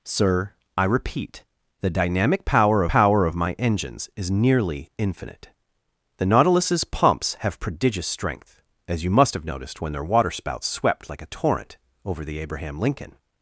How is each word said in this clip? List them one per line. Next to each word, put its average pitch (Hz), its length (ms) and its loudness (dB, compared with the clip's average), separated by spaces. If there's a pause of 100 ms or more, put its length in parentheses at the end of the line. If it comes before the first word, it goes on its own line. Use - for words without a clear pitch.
"Sir, 95 520 0 (200)
I 95 100 2
repeat: - 580 -4 (380)
the 95 100 0
dynamic 92 520 0
power 107 380 4
of 85 100 2
power 104 400 4
of 80 100 2
my 87 200 -2
engines 90 640 -2
is 90 120 -4
nearly 101 680 2
infinite. - 540 -6 (680)
The 92 80 0
Nautilus's 165 580 4
pumps - 520 0
have - 260 -4
prodigious 95 460 -2
strength, - 540 -8 (240)
as 85 200 -4
you 90 60 0
must 131 240 4
have 78 100 -8
noticed 67 340 -10
when 78 140 -6
their 73 100 -6
waterspouts 80 640 -2
swept - 420 -2
like 147 120 -12
a - 100 -14
torrent - 460 -2 (260)
over 80 220 -6
the 76 140 -6
Abraham 76 420 -8
Lincoln. - 340 -4 (260)